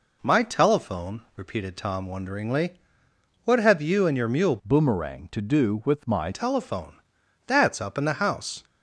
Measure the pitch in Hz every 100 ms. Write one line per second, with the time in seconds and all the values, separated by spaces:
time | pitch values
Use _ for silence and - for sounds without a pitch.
0 | _ _ 127 190 233 - 180 202 - 92
1 | 87 107 _ - 95 113 95 90 104 95
2 | 95 92 95 101 107 135 175 - _ _
3 | _ _ _ _ - 247 214 175 151 202
4 | 180 131 117 135 190 113 98 143 151 95
5 | 73 67 80 113 104 151 113 104 139 147
6 | - 95 80 - 240 269 - 98 78 -
7 | _ _ _ _ - 269 233 - 101 -
8 | 151 147 202 - - - _ _